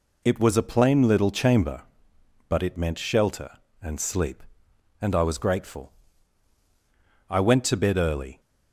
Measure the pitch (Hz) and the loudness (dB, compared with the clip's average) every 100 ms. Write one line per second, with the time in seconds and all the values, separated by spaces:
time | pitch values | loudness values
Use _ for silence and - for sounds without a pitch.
0 | _ _ 120 120 117 95 - 117 127 143 | _ _ -2 2 2 2 0 0 2 4
1 | 120 104 101 - 127 120 76 65 - _ | 4 4 2 0 2 2 0 -6 -18 _
2 | _ _ _ _ _ 82 90 87 85 82 | _ _ _ _ _ -2 -2 -4 -4 -4
3 | - 113 104 - 67 - _ _ 80 76 | -2 0 0 -4 -16 -18 _ _ -12 -8
4 | - 92 73 65 - _ _ _ _ _ | -6 -2 -4 -6 -20 _ _ _ _ _
5 | 107 87 82 78 101 92 - - 67 _ | -2 0 0 -2 -2 -2 -6 -18 -18 _
6 | _ _ _ _ _ _ _ _ _ _ | _ _ _ _ _ _ _ _ _ _
7 | _ _ _ 92 98 127 - 104 101 92 | _ _ _ 0 4 2 2 0 0 2
8 | 82 73 67 - _ _ _ | 0 -2 -8 -16 _ _ _